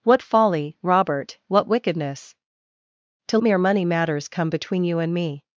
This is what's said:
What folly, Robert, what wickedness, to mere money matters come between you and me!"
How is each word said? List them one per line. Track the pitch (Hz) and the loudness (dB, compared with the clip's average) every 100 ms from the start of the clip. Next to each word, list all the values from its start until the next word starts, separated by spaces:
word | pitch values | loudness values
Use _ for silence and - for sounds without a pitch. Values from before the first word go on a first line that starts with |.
What | 226 247 | 4 2
folly, | - 220 220 165 147 - | 2 2 2 0 -6 -6
Robert, | 175 180 180 143 - - _ | 0 2 2 -4 -6 -18 _
what | 190 190 | -2 0
wickedness, | 233 196 165 143 139 - _ _ _ _ _ _ _ _ _ - | -2 -2 -4 -6 -8 -16 _ _ _ _ _ _ _ _ _ -2
to | 220 | 0
mere | 226 190 | 2 2
money | 190 196 | 2 2
matters | 175 165 165 147 - | 0 0 0 -2 -6
come | - 165 | -4 -2
between | 160 - 185 | -4 -4 -2
you | 175 170 | 0 -2
and | 165 | -2
me!" | 175 170 143 _ | -2 -4 -8 _